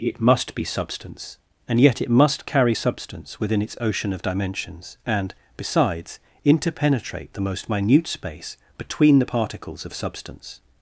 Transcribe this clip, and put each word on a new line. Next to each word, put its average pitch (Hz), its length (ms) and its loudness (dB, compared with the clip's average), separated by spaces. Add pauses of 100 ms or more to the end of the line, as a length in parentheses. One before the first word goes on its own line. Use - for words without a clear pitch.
It 113 180 -4
must 120 360 2
be 107 80 -6
Substance, - 720 -8 (300)
and 117 120 2
yet 127 220 6
it - 80 -2
must 139 380 4
carry 123 260 2
Substance - 720 -6
within 104 200 2
its 107 200 -4
ocean 107 320 -2
of 90 80 -6
dimensions, 95 840 -6
and, 98 280 -2 (240)
besides, 101 640 -2 (260)
interpenetrate 143 880 0
the - 80 -6
most 95 260 -4
minute 107 400 4
space - 480 -10 (220)
between 151 420 4
the 123 60 4
particles 110 600 -4
of 82 120 -12
Substance. - 640 -10 (220)